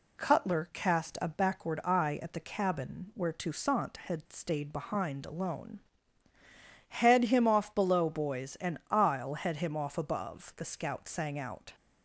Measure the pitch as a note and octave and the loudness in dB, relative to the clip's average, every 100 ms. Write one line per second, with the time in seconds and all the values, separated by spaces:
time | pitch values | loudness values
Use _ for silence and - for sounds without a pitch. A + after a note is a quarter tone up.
0 | _ - - D4 - E3 E3 - G3 E3+ | _ -10 4 6 6 -2 -2 -2 2 2
1 | - - E3+ - F#3+ - E3 D#3 F3 F#3 | 0 -6 -6 0 0 0 -4 -4 2 2
2 | D3+ D3 - D#3+ - - G3 D3+ C3+ C#3 | 2 -2 -6 -8 -8 -2 -2 0 -6 -8
3 | F3+ - E3+ - E3 - - B3 C3 - | -10 -4 -4 -2 -6 -2 0 0 -2 -10
4 | - E3 - - - D3+ D3 D3+ - G#3 | -6 -6 -6 -12 -4 -4 -4 -8 -4 -2
5 | F3 C#3 - E3 F#3 C#3+ G1+ G3+ _ _ | -2 -4 -8 -6 -4 -4 -10 -16 _ _
6 | _ _ _ _ - - - - _ - | _ _ _ _ -20 -20 -20 -20 _ 4
7 | A#3+ B3 A#3 B3 A#3 G#3+ G3+ - F#3 F3+ | 8 8 6 4 6 4 2 0 4 4
8 | E3 D#3+ D3 B2+ C3 - F3+ D3+ _ - | 2 0 -2 -2 -6 -6 -6 -6 _ 4
9 | F#3+ C3+ C3 D3 F3+ D#3 E3+ D3+ C#3+ - | 4 2 -4 -4 -4 -2 -2 -2 -4 -4
10 | D#3 C3 F#2 E2+ - - E3 - D3+ C3 | -2 -4 -4 -12 -18 -12 -12 -6 -6 -6
11 | - - D3+ C#3+ B2+ G2+ - - _ _ | -8 -6 -6 -6 -8 -10 -16 -20 _ _